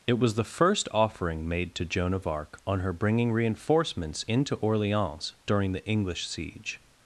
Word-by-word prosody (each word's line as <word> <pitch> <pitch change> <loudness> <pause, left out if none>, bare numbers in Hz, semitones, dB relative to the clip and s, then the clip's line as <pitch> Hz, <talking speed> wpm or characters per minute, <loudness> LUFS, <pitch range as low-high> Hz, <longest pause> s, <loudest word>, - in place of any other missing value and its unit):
It 120 0 +4
was 120 -2 +3
the 115 +1 +1
first 170 - +3
offering 95 -7 +1
made 85 0 -3
to 90 - -2
Joan 90 +2 0
of 95 - -5
Arc 75 -1 -5
on 95 0 0
her 95 0 -1
bringing 110 +6 +2
reinforcements 115 - +1
into 125 +5 +1
Orleans 105 -2 0
during 100 -2 +1
the 95 - -7
English 105 -5 -1
siege. - - -7
105 Hz, 170 wpm, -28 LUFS, 90-115 Hz, -, It